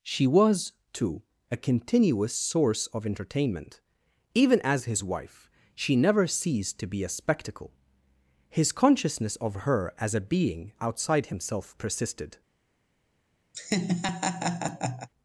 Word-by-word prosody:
She 140 - +1
was, 195 +6 +5 0.2
too, - - -3 0.3
a - - -2
continuous 120 - +2
source 145 -10 +2
of 110 -2 -7
entertainment, 105 - -4 0.5
even 245 -1 +6
as 135 -2 +1
his 110 -4 -1
wife 95 -1 -8 0.3
she 140 - 0
never 200 +8 +5
ceased 125 - -1
to - - -6
be 100 -2 -5
a 90 - -5
spectacle; 95 - -4 0.8
his 155 -3 +2
consciousness 160 - +3
of 110 -3 -5
her 135 +5 -1
as 110 0 -2
a 110 - +1
being 100 - -2
outside 115 +6 0
himself 95 -4 -7
persisted. - - -5
120 Hz, 115 wpm, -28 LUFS, 105-165 Hz, 0.8 s, even